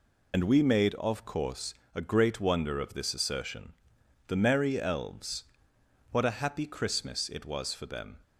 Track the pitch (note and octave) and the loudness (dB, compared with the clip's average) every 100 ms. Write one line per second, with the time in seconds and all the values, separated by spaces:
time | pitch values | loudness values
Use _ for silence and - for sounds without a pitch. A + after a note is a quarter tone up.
0 | _ _ _ F#2 F2+ C#3 D3 G#2+ G#2 - | _ _ _ 0 4 6 6 6 4 2
1 | A2 A2 - E2 C2+ - - - _ F2 | -2 -2 -4 -2 -2 -4 -10 -12 _ -8
2 | D#2+ A2 A2+ A2+ F#2+ F2 D2 C#2+ C#2 C#2+ | 2 4 4 4 2 2 0 -2 -4 -6
3 | - C2+ - C2+ - G#1+ G1+ - _ _ | -6 -4 -2 -2 -6 -12 -14 -20 _ _
4 | _ _ - F#2+ A2+ C#3 C#3+ C3+ F#2 D#2 | _ _ -4 2 4 4 2 0 0 -2
5 | G#1+ G#1+ - - - _ _ _ _ _ | -4 -10 -8 -10 -10 _ _ _ _ _
6 | _ A#2+ A#2+ G#2+ C#3+ - D3+ - G#2+ - | _ 0 0 -2 -4 -4 -6 -4 -2 -2
7 | - B1 - - D2+ D2 C2 - B1+ B1+ | -4 -6 -6 -8 -6 -4 -4 -8 -8 -10
8 | G#1 G1+ _ | -10 -16 _